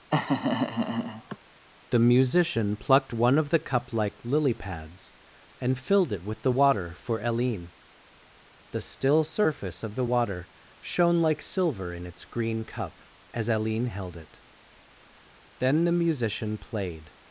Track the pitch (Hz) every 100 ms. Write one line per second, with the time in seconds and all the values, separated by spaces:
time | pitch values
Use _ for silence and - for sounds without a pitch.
0 | - - - 277 - 233 - 233 - 233
1 | 233 - - - - - - - - 120
2 | 120 123 131 175 165 - 104 107 - 135
3 | - 113 120 143 147 160 - 135 - 113
4 | 104 - 117 147 147 113 101 82 80 90
5 | - - - - - - 127 131 - 202
6 | 160 98 95 110 131 123 139 113 85 80
7 | - 113 117 117 127 101 87 - - -
8 | - - - - - - - 113 - -
9 | 135 156 151 - 202 - 95 - 107 113
10 | 120 120 113 90 87 - - - - -
11 | 175 170 160 156 - - 180 101 90 87
12 | 87 - - 117 113 113 107 - 87 -
13 | - - - 120 113 110 110 110 123 98
14 | 92 85 78 - - - - - - -
15 | - - - - - - 127 151 170 175
16 | 170 143 110 - 107 107 - 110 95 80
17 | 80 - -